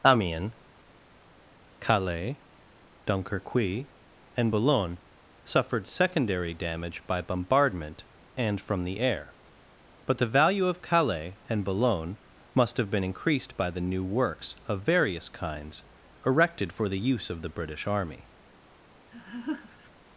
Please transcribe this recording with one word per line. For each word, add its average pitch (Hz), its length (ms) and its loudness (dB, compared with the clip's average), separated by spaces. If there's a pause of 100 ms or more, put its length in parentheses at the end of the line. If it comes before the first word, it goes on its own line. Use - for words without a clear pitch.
Amiens, 101 500 4 (1300)
Calais, 95 640 0 (640)
Dunkerque, 101 840 -2 (460)
and 117 160 2
Boulogne 107 500 2 (440)
suffered 123 460 0
secondary 101 640 0
damage 82 520 -6
by 90 160 0
bombardment 90 840 0 (320)
and 107 240 0
from 92 240 -2
the 95 160 -4
air; 104 340 -2 (680)
but 127 120 0
the 113 160 2
value 180 340 4
of 180 140 -2
Calais 98 640 0
and 107 180 0
Boulogne 98 540 0 (360)
must 123 220 4
have 107 140 0
been 101 140 2
increased 127 520 -2
by 90 140 0
the 87 100 -6
new 92 240 0
works 98 500 -2 (140)
of 98 160 -4
various 135 460 0
kinds 76 540 -8 (420)
erected 131 480 2
for 104 160 -2
the 98 100 -2
use 120 300 -2
of 85 100 -6
the 82 100 -6
British 78 360 -8
Army. 95 420 -4 (1900)